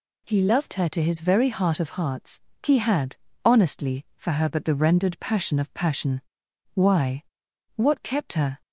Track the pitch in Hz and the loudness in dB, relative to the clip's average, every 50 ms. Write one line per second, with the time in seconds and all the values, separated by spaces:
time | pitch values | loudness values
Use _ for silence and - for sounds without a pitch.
0 | _ _ _ _ _ - 220 196 190 190 226 269 - _ - 190 180 160 - 170 | _ _ _ _ _ -2 0 0 2 2 2 0 0 _ -4 -2 -2 -2 -2 -2
1 | 156 165 175 165 160 185 185 220 262 269 214 - 190 170 156 - 165 - - - | -2 -2 -2 -2 0 2 2 2 2 0 0 -2 -2 -2 0 -2 -4 -6 -4 -4
2 | 170 139 131 - _ - - - - - - _ - - 277 247 208 233 202 151 | -4 -4 -4 -6 _ -10 -12 -12 -16 -20 -20 _ 0 2 2 2 2 2 0 0
3 | 135 131 - _ - - - _ _ 226 247 233 190 151 - - 143 135 131 135 | 0 -4 -8 _ -20 -20 -20 _ _ 4 6 6 4 2 0 -4 -4 -4 -4 -6
4 | - _ _ _ - 175 151 147 160 151 143 156 - - 147 139 151 160 175 180 | -8 _ _ _ -6 -4 -2 0 -2 0 -2 -2 -2 -2 0 2 2 2 2 2
5 | 190 185 170 _ - - 226 196 - - 147 143 143 _ _ - 175 165 143 - | 0 -2 -4 _ -6 -4 -4 -2 -2 -2 -2 -2 -2 _ _ -4 -4 -2 -2 -2
6 | - 139 131 131 _ _ _ _ _ _ _ _ _ _ _ 190 180 196 196 165 | -2 -4 -4 -4 _ _ _ _ _ _ _ _ _ _ _ 0 2 2 2 2
7 | 139 127 131 143 _ _ _ _ _ _ _ _ _ _ _ - 220 285 302 _ | 0 -2 -4 -6 _ _ _ _ _ _ _ _ _ _ _ 0 0 0 0 _
8 | - - 247 285 - _ - 160 147 139 135 _ _ _ | -4 -6 -6 -6 -6 _ -2 -2 -2 -2 -4 _ _ _